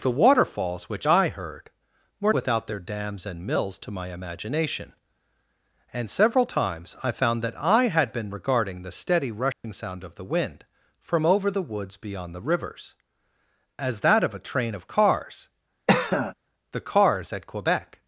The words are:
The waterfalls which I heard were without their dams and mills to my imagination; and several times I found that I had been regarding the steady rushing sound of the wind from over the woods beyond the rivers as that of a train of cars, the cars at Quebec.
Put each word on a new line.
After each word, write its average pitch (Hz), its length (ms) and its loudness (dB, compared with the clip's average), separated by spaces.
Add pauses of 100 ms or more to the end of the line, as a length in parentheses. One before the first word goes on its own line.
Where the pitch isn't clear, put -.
The 127 180 0
waterfalls 160 680 2
which 107 180 -4
I 175 220 4
heard 82 440 -8 (500)
were 208 120 2
without 120 320 2
their 107 140 -4
dams 104 480 -6
and 87 180 -6
mills 117 340 -2
to - 120 -10
my 92 200 -6
imagination; 92 840 -6 (1000)
and 120 160 -4
several 202 380 4
times 95 560 -2
I 131 80 0
found 117 320 2
that 113 120 -4
I 202 280 4
had 160 280 2
been 104 200 -4
regarding 101 500 0
the 90 100 -8
steady 151 400 -2
rushing 113 400 -4
sound 92 320 -8
of 90 120 -12
the 95 100 -10
wind 120 400 -4 (340)
from 160 240 0
over 190 280 4
the 190 100 -2
woods 104 360 -6
beyond 92 360 -6
the 95 160 -6
rivers - 460 -4 (840)
as 127 220 -2
that 196 240 6
of 110 100 0
a 98 60 -10
train 117 340 -2
of 95 140 -8
cars, - 640 2 (1200)
the 120 100 -4
cars 131 500 4
at 98 140 -6
Quebec. 113 600 -2